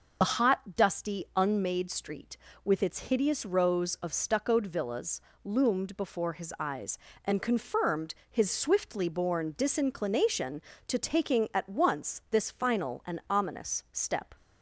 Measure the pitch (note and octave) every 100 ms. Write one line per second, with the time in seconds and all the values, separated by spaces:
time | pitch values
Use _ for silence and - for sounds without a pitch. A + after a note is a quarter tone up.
0 | _ _ F#3 - A#3+ C4+ - - G3 -
1 | - G3+ - - F#3+ G#3+ F#3 F3+ F3+ -
2 | - D3+ - - - - G3+ F#3+ - -
3 | - C4 C#4+ D4+ G3+ F#3 F3+ F3 F3 -
4 | E3+ - - G#3+ - A3+ G3+ D#3+ B2 A#2+
5 | - - _ _ G3 A3 C4 F#3+ F#3+ G3
6 | G3 - E3+ E3 E3 - D3+ C3+ G2+ -
7 | - - - G3+ - A#3+ - A4 F4+ D#3
8 | D#3+ - _ - G3+ - - G4+ - G#3
9 | F3 D#3+ F3+ E3+ D#3+ D#3 C#4 - C#4 -
10 | G3+ A3+ A4 - C3 D3+ - - - B3+
11 | - D#4+ - A3+ A3 G3 - G3+ E4 D3+
12 | - - _ A3 - - B3+ A3 C#3+ C3
13 | - E3+ - G3+ F#3+ - - - _ -
14 | - E3 - - _ _